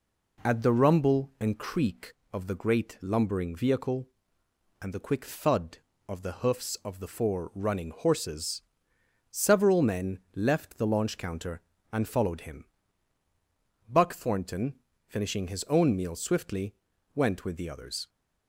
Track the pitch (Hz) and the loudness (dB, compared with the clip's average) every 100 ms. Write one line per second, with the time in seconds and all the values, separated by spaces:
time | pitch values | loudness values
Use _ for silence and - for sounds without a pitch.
0 | _ _ _ _ 120 117 120 120 139 165 | _ _ _ _ 0 2 4 6 6 6
1 | 139 135 135 _ 110 104 - 180 120 - | 6 2 0 _ -2 -2 -4 0 0 -2
2 | - _ _ 101 92 92 107 117 113 - | -20 _ _ -8 -6 -2 2 0 0 -10
3 | 92 113 107 98 87 82 123 131 131 131 | -2 0 2 0 -2 -2 0 2 0 -4
4 | 127 _ _ _ _ _ _ _ 98 92 | -6 _ _ _ _ _ _ _ -8 -8
5 | - 139 - - 156 117 82 - _ _ | -4 -4 -4 -2 2 2 0 -16 _ _
6 | - 92 92 - 123 123 - - 104 92 | -12 -8 -8 -2 -2 -2 -6 -8 -10 -12
7 | 95 - 113 92 82 95 104 101 82 - | -14 -2 -2 -2 -6 -4 -2 -2 -6 -2
8 | 165 151 - 78 - - _ _ _ _ | 0 0 -2 -8 -8 -10 _ _ _ _
9 | _ _ _ - - 202 202 185 123 92 | _ _ _ -2 4 6 6 6 4 2
10 | 95 95 _ - 113 156 - - 110 107 | -4 -6 _ -2 0 0 -4 -4 0 2
11 | 110 - 92 82 90 82 _ _ _ 110 | 0 -4 -8 -6 -8 -10 _ _ _ -4
12 | 107 131 101 82 - 71 - _ _ _ | 0 0 0 -2 -10 -14 -18 _ _ _
13 | _ _ _ _ _ _ _ _ - 139 | _ _ _ _ _ _ _ _ 2 4
14 | 175 - - 98 90 90 127 - _ _ | 4 0 -2 -2 -2 -4 -4 -6 _ _
15 | _ 107 101 107 90 95 - 156 160 95 | _ -4 -2 -4 -4 -6 0 4 4 2
16 | 90 82 - - - 98 101 _ _ _ | -2 -6 -2 -2 -2 -6 -6 _ _ _
17 | _ 139 151 92 98 85 85 67 62 - | _ 0 0 0 -6 -6 -8 -10 -10 -10
18 | - _ _ _ | -12 _ _ _